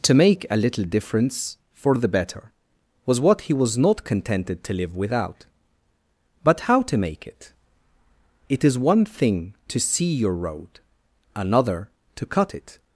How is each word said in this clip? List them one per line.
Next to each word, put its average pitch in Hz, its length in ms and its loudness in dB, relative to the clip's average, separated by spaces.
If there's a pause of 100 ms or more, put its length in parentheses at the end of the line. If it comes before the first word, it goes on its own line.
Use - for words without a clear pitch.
To 139 100 2
make 180 360 4
a 107 80 0
little 110 260 -2
difference 107 720 -2 (160)
for 135 240 0
the 117 100 0
better 90 440 -4 (540)
was 123 140 2
what 196 220 4
he - 120 -2
was 127 240 0
not 170 260 2
contented 95 600 -4
to 107 100 -6
live 90 220 -4
without; 101 500 -4 (960)
but 165 180 4
how 254 220 2
to - 140 -2
make 90 300 -4
it? - 260 -20 (960)
It 135 140 0
is 135 140 4
one 180 280 4
thing 98 500 -2 (120)
to - 120 -4
see 170 340 -2
your 107 200 0
road, 82 460 -8 (560)
another 101 540 0 (260)
to - 100 -10
cut - 300 -2
it. - 240 -20 (160)